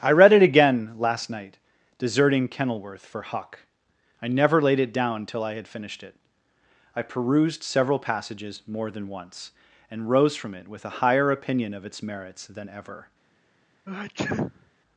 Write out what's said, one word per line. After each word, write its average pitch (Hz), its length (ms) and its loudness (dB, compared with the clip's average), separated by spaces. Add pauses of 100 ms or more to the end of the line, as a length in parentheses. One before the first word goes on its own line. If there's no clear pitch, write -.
I 139 100 4
read 190 200 10
it 208 80 8
again 135 560 6
last 117 320 -2
night, 104 280 -12 (420)
deserting 131 480 2
Kenilworth 104 580 -6
for - 160 -10
Huck. - 380 -10 (600)
I 117 100 -8
never 147 300 4
laid 139 200 4
it 123 120 0
down 113 360 -4
till 113 160 -6
I 110 100 -6
had 110 140 -12
finished 104 340 -14
it. 95 140 -20 (800)
I 120 80 -4
perused 147 580 0
several 135 380 0
passages 104 680 -8
more 110 240 -8
than 101 180 -12
once, 92 440 -16 (400)
and 110 180 -8
rose 143 260 4
from 101 200 -12
it 92 120 -18
with 104 180 -18
a 104 40 -10
higher 131 400 2
opinion 127 460 -2
of 95 100 -14
its - 160 -14
merits 98 460 -12
than 101 200 -16
ever. 98 420 -18 (1900)